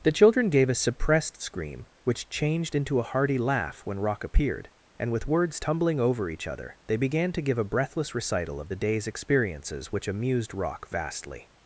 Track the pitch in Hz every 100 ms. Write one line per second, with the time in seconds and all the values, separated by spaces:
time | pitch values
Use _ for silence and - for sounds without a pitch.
0 | 160 156 214 233 226 143 131 123 - 127
1 | - 156 - - - 90 78 67 - _
2 | - 120 - - 151 160 165 147 135 135
3 | 113 131 139 135 120 135 78 - - 98
4 | 104 104 120 - 139 76 98 _ _ -
5 | 117 117 135 160 175 - - 165 165 151
6 | 120 120 92 80 - 67 60 - - 113
7 | 131 156 180 175 139 120 98 120 135 -
8 | 147 120 - 92 80 71 76 95 104 110
9 | 107 - - 135 107 76 - 73 64 101
10 | - 98 127 123 107 98 85 - - 87
11 | 76 - 73 64 - _